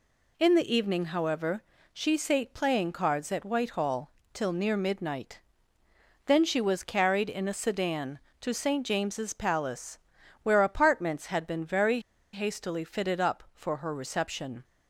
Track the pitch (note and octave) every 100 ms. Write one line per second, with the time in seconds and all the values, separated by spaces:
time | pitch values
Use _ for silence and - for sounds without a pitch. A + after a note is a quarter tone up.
0 | _ _ _ _ E4+ E4+ - A#3 G3+ F3
1 | E3+ F3 D#3+ D#3 D#3+ G#3 _ _ _ -
2 | D#4 D#4 - C#4 A#3 - C#4 A#3+ F3 F3
3 | F3 D3 D3+ F#3+ G3 A#3 A#3+ - D3 B2+
4 | D3+ _ _ - G3+ F3 G#3 G#3 F#3+ G3
5 | E3 C3+ - - _ _ _ _ _ _
6 | _ _ - D4 D#4+ C4+ G3+ F#3 - G#3
7 | F#3 G3 G#3 F#3+ F#3+ G3 - F#3+ F3+ D#3
8 | C3+ C#3+ _ _ - A#3 C#4+ C#4+ B3+ G3+
9 | G3+ G#3 G#3+ - G#3 D#3+ C#3 A#2+ - -
10 | _ _ - - G#3+ G#3 G3 - D4+ C4
11 | F3 D3+ - F3+ D#3+ E3 D#3+ F#3+ G#3+ B3
12 | - _ _ G3+ G#3 - F#3 E3 D#3+ -
13 | F#3 F3+ F3 - - _ - D3 D#3+ D3
14 | C3 F3 D#3+ - C#3 A#2+ - _